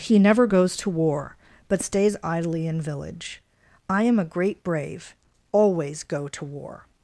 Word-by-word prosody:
He 225 -3 +4
never 215 +5 +7
goes 185 -4 +3
to 200 - -3
war, 160 -5 -2 0.3
but 195 - 0
stays 205 +1 +1
idly 165 0 -3
in 160 0 -3
village. 150 -3 -9 0.5
I 195 +3 +2
am 240 -1 +4
a 200 - +2
great 180 +3 -3
brave, 165 -5 -6 0.4
always 175 -7 +2
go 145 0 -6
to 155 - -10
war. 140 -1 -14
175 Hz, 160 wpm, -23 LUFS, 160-200 Hz, 0.5 s, never